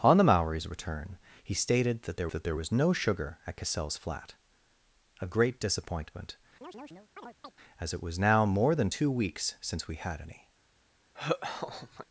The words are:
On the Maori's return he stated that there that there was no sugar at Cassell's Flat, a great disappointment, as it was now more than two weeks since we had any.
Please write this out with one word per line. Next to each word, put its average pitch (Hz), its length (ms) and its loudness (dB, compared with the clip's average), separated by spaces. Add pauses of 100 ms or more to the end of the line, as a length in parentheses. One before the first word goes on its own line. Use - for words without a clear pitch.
On 143 140 10
the 202 60 8
Maori's 82 440 4
return 82 520 -8 (240)
he - 100 -6
stated 120 500 2
that - 140 -6
there 85 120 -2
that 78 140 -6
there 80 120 0
was 82 140 -4
no 143 220 4
sugar 82 540 -2
at - 100 -8
Cassell's - 400 -6
Flat, - 400 -10 (840)
a 95 40 -6
great 117 320 2
disappointment, - 800 -4 (1500)
as 82 120 -6
it 87 100 -6
was 85 140 -6
now 107 280 6
more 107 320 4
than 110 120 2
two 143 240 0
weeks 117 480 -2
since - 280 -8
we 82 80 -8
had 78 260 -8
any. 78 280 -16 (1600)